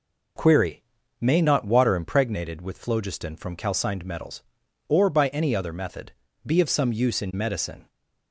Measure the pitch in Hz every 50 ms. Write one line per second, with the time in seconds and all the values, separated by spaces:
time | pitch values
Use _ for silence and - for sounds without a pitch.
0 | _ _ _ _ _ _ _ - - 160 160 127 98 82 - _ _ _ _ _
1 | _ _ _ _ 117 123 143 180 170 151 143 139 - 101 113 123 127 120 95 87
2 | 82 - - 143 135 117 107 87 87 78 82 80 87 92 90 - - - 117 113
3 | 101 101 90 - - 78 78 - - 90 85 - - 107 92 - - 110 101 92
4 | 90 92 87 82 - - - - _ _ _ _ _ _ _ _ _ _ 143 175
5 | 202 185 143 156 143 135 - 147 165 147 117 98 90 85 80 87 95 90 - -
6 | - - - _ _ _ _ _ _ - 165 175 170 - - - 135 123 113 107
7 | 123 123 107 - 104 92 92 95 107 113 101 85 - - - - - _ _ _
8 | _ _ _ _ _ _